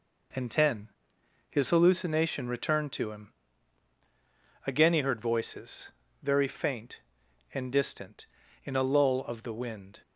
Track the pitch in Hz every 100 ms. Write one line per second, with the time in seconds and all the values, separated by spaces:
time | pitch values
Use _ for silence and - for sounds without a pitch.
0 | _ _ _ - 123 - 151 110 104 _
1 | _ _ _ _ _ 143 135 170 175 180
2 | 170 156 160 - 123 120 - 156 147 -
3 | 110 107 107 _ _ _ _ _ _ _
4 | _ _ _ _ _ _ - 131 160 165
5 | 135 113 117 117 - - 117 - - _
6 | _ _ 139 143 135 - 156 120 117 -
7 | _ _ _ _ _ 139 127 139 135 -
8 | 92 - - _ _ - - 131 131 143
9 | 139 131 131 117 113 113 123 110 95 -
10 | _